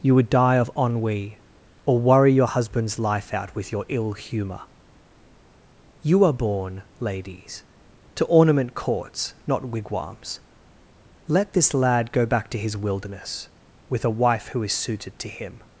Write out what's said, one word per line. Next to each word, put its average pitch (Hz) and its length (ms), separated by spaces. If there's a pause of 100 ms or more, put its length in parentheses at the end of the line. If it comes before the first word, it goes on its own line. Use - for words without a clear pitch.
You 135 140
would 127 140
die 127 260
of 120 200
ennui, 110 640 (480)
or 123 140
worry 135 340
your 131 140
husband's 113 500
life 104 360
out 98 200
with 104 180
your 127 160
ill 110 260
humour. 101 480 (1400)
You 180 220
are 160 100
born, 98 500 (160)
ladies, 95 640 (520)
to - 100
ornament 156 480
courts - 600 (100)
not 135 200
wigwams. 104 760 (880)
Let 185 260
this - 200
lad 123 380
go 120 140
back 113 240
to - 80
his 107 180
wilderness 98 760 (400)
with 123 140
a 120 60
wife 117 400
who 120 140
is 101 100
suited - 460
to - 100
him." 110 340 (160)